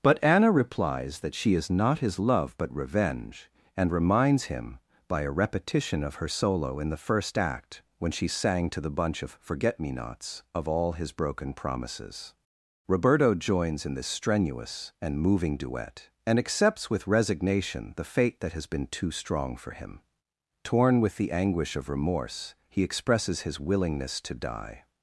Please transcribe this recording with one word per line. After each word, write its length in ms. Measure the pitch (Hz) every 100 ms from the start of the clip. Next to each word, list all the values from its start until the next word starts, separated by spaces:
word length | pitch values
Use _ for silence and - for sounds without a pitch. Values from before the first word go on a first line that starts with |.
but 200 | 139 151
Anna 280 | 151 180 226
replies 680 | 170 120 - 85 65 65 76
that 160 | 78
she 180 | - 117
is 160 | 87 -
not 300 | 92 113 156
his 180 | 113 92
love 380 | 110 113 69 -
but 180 | 78
revenge, 760 | 65 65 92 92 64 55 - - _ _ -
and 140 | 90
reminds 540 | 85 87 107 135 139
him, 340 | - 64 57 62 _ _ _
by 140 | 80
a 100 | 71
repetition 720 | 71 107 - - 151 - 78
of 120 | 73
her 120 | - 80
solo 520 | - 104 92 67 69
in 100 | 76
the 80 | 78
first 400 | - 107 - -
act, 460 | 87 62 _ - _ _
when 120 | 85
she 160 | - 85
sang 420 | - 110 90 85
to 120 | -
the 80 | 76
bunch 320 | 73 82 80
of 160 | - -
forget 400 | - 76 113 -
me 120 | 76
nots, 500 | 64 58 60 - - _
of 120 | 87 76
all 260 | 80 85
his 180 | 80 78
broken 420 | - 73 71 67
promises. 800 | 69 71 64 60 - 50 - - _ _ _ _ _ -
Roberto 480 | 92 127 147 131
joins 500 | 92 - 92 85 73
in 80 | -
this 140 | 67 65
strenuous 840 | - - 104 82 62 58 - - _
and 180 | 80 71
moving 360 | 85 98 82
duet, 540 | 69 65 62 55 - - _
and 140 | - 113
accepts 500 | - - 208 214 -
with 180 | 104 -
resignation 840 | 110 107 85 92 98 - 71 53
the 80 | -
fate 360 | 80 - 123 -
that 140 | 85
has 120 | 80
been 220 | - 76 67
too 240 | - 87
strong 440 | - - 78 67
for 160 | 62 -
him. 300 | - 50 50 _ _ _ _ _ _
Torn 380 | - 117 127 123
with 160 | 107 -
the 140 | 98
anguish 440 | 85 98 85 73
of 140 | 73 67
remorse 680 | 69 78 85 60 - - _ _
he 120 | -
expresses 580 | 90 - - 117 - 85
his 180 | 85 71
willingness 640 | 73 98 87 73 65 -
to 140 | -
die. 500 | 64 64 55 55 55 _ _